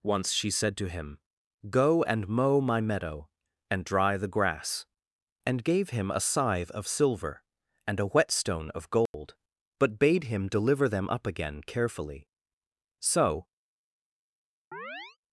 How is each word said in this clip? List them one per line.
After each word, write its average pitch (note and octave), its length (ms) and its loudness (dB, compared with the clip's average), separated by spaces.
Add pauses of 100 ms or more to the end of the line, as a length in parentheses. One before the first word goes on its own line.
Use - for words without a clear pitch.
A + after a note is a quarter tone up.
Once G2+ 280 0
she - 180 0
said G2+ 280 0
to G2 120 -4
him, D2+ 300 -8 (500)
"Go D3 340 4
and A2 240 0
mow C3 320 4
my A#2+ 220 2
meadow, E2+ 480 -4 (400)
and F#2+ 160 0
dry G2 320 2
the G2 100 -2
grass," F#2 580 -2 (600)
and B2+ 180 -2
gave F#3 280 0
him G2+ 180 -2
a - 100 -2
scythe G2+ 520 0
of G#2 160 -8
silver, A2 560 0 (420)
and G2+ 140 0
a G2+ 80 0
whetstone E2+ 640 0
of - 180 -10
gold, A2+ 460 0 (420)
but A2 220 2
bade D#3+ 240 4
him G#2+ 240 -2
deliver B2+ 420 2
them G2 200 -2
up - 180 -4
again D#2 340 -6
carefully. D2+ 680 -6 (720)
So F#2 480 2 (1900)